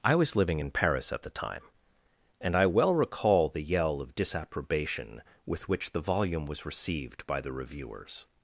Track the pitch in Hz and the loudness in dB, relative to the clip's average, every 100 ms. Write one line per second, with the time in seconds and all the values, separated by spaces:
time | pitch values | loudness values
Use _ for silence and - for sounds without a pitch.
0 | 120 165 156 107 87 78 73 - 87 67 | 4 4 4 4 2 2 -2 2 2 2
1 | - - - - 50 - - _ _ _ | -2 -6 -8 -8 -8 -8 -16 _ _ _
2 | _ _ _ _ 92 90 95 95 170 170 | _ _ _ _ 0 4 4 6 4 2
3 | 127 - 107 95 78 80 76 90 80 71 | 0 2 4 6 4 0 0 0 2 -2
4 | 67 - 95 82 76 78 71 78 76 - | -6 -2 -2 -2 -6 -8 -2 -2 -2 -6
5 | 55 55 - _ - 85 - 92 - 85 | -8 -14 -20 _ -6 -6 -2 -4 -2 -4
6 | 80 95 98 82 76 73 76 - - 80 | -2 0 0 -2 -4 -8 -6 -4 -2 -4
7 | 64 - - 69 67 65 65 71 62 52 | -6 -12 -6 -4 -4 -8 -8 -10 -10 -12
8 | 50 - - _ | -14 -16 -16 _